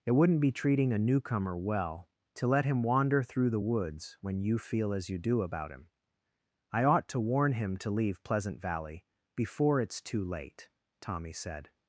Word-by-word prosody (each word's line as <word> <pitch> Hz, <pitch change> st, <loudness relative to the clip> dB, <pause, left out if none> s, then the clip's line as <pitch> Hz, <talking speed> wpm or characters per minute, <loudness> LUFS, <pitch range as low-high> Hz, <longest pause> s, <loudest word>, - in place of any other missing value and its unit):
"It 120 Hz, -, 0 dB
wouldn't 160 Hz, +4 st, +6 dB
be 140 Hz, -2 st, +5 dB
treating 140 Hz, 0 st, +2 dB
a 105 Hz, -, +1 dB
newcomer 110 Hz, -5 st, +1 dB
well 90 Hz, -3 st, -3 dB, 0.2 s
to -, -, -2 dB
let 140 Hz, +3 st, +4 dB
him 135 Hz, -3 st, +2 dB
wander 135 Hz, +4 st, +4 dB
through 125 Hz, 0 st, 0 dB
the 110 Hz, -, 0 dB
woods 100 Hz, -7 st, -3 dB
when 95 Hz, -1 st, -4 dB
you 110 Hz, +4 st, +1 dB
feel 110 Hz, -2 st, -2 dB
as 95 Hz, -1 st, -5 dB
you 95 Hz, -, -3 dB
do 115 Hz, +6 st, +1 dB
about 80 Hz, -5 st, -6 dB
him. 70 Hz, +4 st, -18 dB, 0.8 s
I -, -, +2 dB
ought -, -, +5 dB
to 125 Hz, -, -2 dB
warn 135 Hz, +5 st, +3 dB
him 105 Hz, -5 st, -3 dB
to 105 Hz, -, -5 dB
leave 105 Hz, -3 st, -1 dB
Pleasant 105 Hz, -4 st, -2 dB
Valley 80 Hz, -2 st, -6 dB, 0.3 s
before 145 Hz, +4 st, +2 dB
it's 115 Hz, -, -3 dB
too 110 Hz, -5 st, -4 dB
late," 90 Hz, -6 st, -9 dB, 0.3 s
Tommy 85 Hz, -1 st, -7 dB
said. -, -, -9 dB
110 Hz, 185 wpm, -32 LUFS, 90-125 Hz, 0.8 s, wouldn't